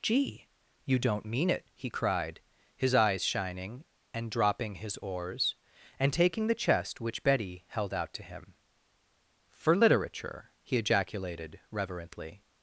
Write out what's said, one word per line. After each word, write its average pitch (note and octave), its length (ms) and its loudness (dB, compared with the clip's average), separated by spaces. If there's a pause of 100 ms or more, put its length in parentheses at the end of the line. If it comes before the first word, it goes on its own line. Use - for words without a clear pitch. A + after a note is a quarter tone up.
Gee, A#3 460 0 (380)
you C3 140 2
don't A#2 260 2
mean B2 240 0
it!" - 260 0
he - 140 -8
cried, F2+ 520 -2 (360)
his C3 180 2
eyes G#2 280 4
shining, F#2+ 640 -4 (280)
and A#2 180 -4
dropping G#2 440 2
his G2+ 240 -4
oars F#2 560 -4 (440)
and C#3 140 2
taking F3+ 340 2
the A3+ 80 0
chest G2 460 0
which A2+ 220 -4
Betty G2+ 440 0
held G2+ 260 -2
out F2 220 -4
to G#2 80 -14
him. F2 320 -14 (1000)
''For E3+ 240 2
Literature!" D3 760 2 (120)
he - 160 -2
ejaculated F#2 840 -2 (100)
reverently. F2+ 760 -6 (180)